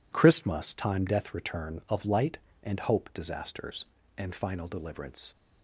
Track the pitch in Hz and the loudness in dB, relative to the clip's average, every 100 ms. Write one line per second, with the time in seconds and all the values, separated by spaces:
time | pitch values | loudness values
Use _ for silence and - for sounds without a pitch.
0 | _ - 160 - - 82 - - 107 95 | _ 8 8 8 2 -4 -4 -2 0 0
1 | 95 101 - 90 - 87 78 80 - 104 | 2 0 0 -8 -6 -6 -8 -10 -4 -2
2 | 104 104 143 - _ _ - 98 - 113 | 2 2 2 -4 _ _ -6 -4 2 0
3 | - - 82 - - - - - - _ | 0 -10 -8 -6 -8 -8 -10 -12 -14 _
4 | _ - 95 - 98 92 82 92 80 73 | _ -8 -8 -4 -4 -4 -6 -8 -8 -10
5 | 69 - - - _ _ | -10 -10 -12 -14 _ _